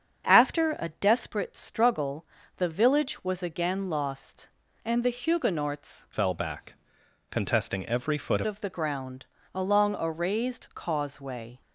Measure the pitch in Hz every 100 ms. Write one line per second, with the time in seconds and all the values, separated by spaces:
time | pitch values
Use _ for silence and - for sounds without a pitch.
0 | _ _ - 196 254 - 320 302 165 _
1 | 196 240 - 208 - - - - 240 185
2 | 139 147 _ - - _ 175 160 240 285
3 | 277 - 185 185 175 160 175 190 196 156
4 | 143 135 - - - _ _ _ 226 233
5 | 240 240 - 339 220 160 147 147 - -
6 | - - 95 87 82 71 - - _ _
7 | _ _ _ 120 101 113 - 98 - 123
8 | - 151 - - 208 202 202 - 156 139
9 | 131 127 - _ _ 185 190 208 208 208
10 | 165 160 175 214 247 247 - - - 156
11 | 143 - 135 123 117 123 _